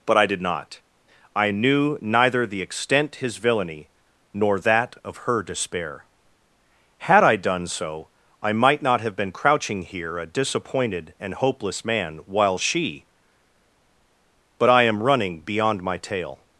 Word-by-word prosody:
But 110 - +3
I 105 - +8
did 100 -2 -3
not. 90 -1 -5 0.5
I 105 0 +3
knew 140 +8 +2
neither 120 +3 +3
the 100 -4 -7
extent 140 - 0
his 125 -7 -6
villainy 95 -9 -2 0.4
nor 100 -1 +1
that 110 +6 +2
of - - -12
her - - -2
despair. - - -6 0.9
Had - - +7
I - - +7
done 90 -1 -3
so, 80 -1 -7 0.3
I 105 - 0
might 130 +7 +4
not 125 -4 +2
have 110 -4 -6
been 100 -3 -4
crouching 130 -10 +1
here 85 -1 -8
a 85 - -7
disappointed 120 -4 -3
and 100 -3 -8
hopeless 130 +4 -3
man, 105 -9 -2
while 100 -1 +1
she 90 - -1 1.5
"But 120 - +4
I 125 0 +8
am 110 -2 +1
running 110 - +1
beyond 105 +3 -1
my 90 -1 -4
tale. 65 -5 -8
105 Hz, 150 wpm, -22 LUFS, 90-125 Hz, 1.5 s, I